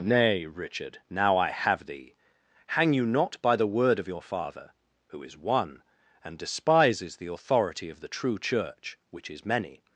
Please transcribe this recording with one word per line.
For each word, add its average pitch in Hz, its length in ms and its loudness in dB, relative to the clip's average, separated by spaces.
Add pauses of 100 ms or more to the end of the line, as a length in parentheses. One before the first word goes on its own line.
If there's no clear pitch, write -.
'Nay, 107 440 4
Richard, 78 500 -10 (140)
now 95 260 4
I 87 140 2
have - 340 0
thee! 69 300 -14 (520)
Hang 160 260 2
you 127 120 2
not 127 360 0
by 120 140 4
the 107 120 2
word 113 320 2
of 90 80 -8
your 87 140 -8
father, 78 500 -8 (360)
who 76 140 -14
is 73 160 -16
one, 82 460 -2 (400)
and 82 160 -12
despises 120 800 2
the 87 100 -10
authority 87 640 -2
of 80 100 -14
the - 80 -14
true 113 320 -4
church, - 580 -4 (140)
which - 180 -14
is 76 160 -16
many?' 98 380 -4 (120)